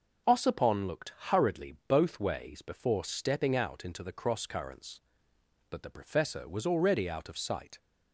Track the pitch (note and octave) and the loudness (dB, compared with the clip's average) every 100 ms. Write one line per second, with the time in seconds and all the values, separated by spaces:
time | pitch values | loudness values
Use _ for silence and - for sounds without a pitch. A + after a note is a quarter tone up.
0 | _ _ - B3 C4 - A#2+ G2+ G2 D#2+ | _ _ 4 4 4 4 2 4 -2 -6
1 | - - - F#3+ A#2+ F2+ C#2+ D2+ _ C#3 | -12 -14 2 4 4 0 -12 -14 _ 4
2 | E3+ - G2 C2+ B1 - - - B2+ G2+ | 4 0 -2 -2 -8 -14 -12 -4 0 0
3 | - - - C#3+ C#3 B2+ G2+ C2+ - F2 | -2 -4 -2 0 0 0 -2 -6 -10 -8
4 | E2+ - B2 A2+ - F#2 C2+ C2 - - | -10 -4 -2 -2 -4 -6 -6 -12 -16 -18
5 | _ _ _ _ _ _ _ E2+ - - | _ _ _ _ _ _ _ -12 -10 -16
6 | - D3 D#3 - C2 G2 D#3+ E3+ F#3 E3+ | -2 0 0 -6 -6 -4 0 2 2 2
7 | F2+ D#2+ - - - G2 - - _ _ | 0 -4 -8 -10 -6 -6 -6 -20 _ _
8 | _ | _